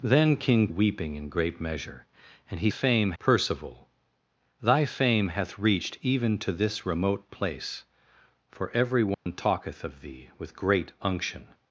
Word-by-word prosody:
Then 150 +5 +6
King 115 -5 +4
Weeping 95 -4 -1
in 75 0 -9
great 85 +3 -2
measure 80 -4 -7 0.4
and - - -7
he 110 - +2
fame: 110 -5 +2
"Percival - - 0 0.7
thy 130 +6 +5
fame 115 -8 +2
hath 95 +2 -4
reached 100 -3 +1
even 120 -5 +1
to 100 - -3
this 105 +3 -2
remote 100 +3 -1
place, - - -5 0.7
for - - -6
every 125 0 +3
one 100 -4 -2
talketh - - -2
of 70 -1 -9
thee 65 -3 -15
with - - -11
great - - +1
unction. 95 -3 -3
100 Hz, 145 wpm, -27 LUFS, 85-120 Hz, 0.7 s, Then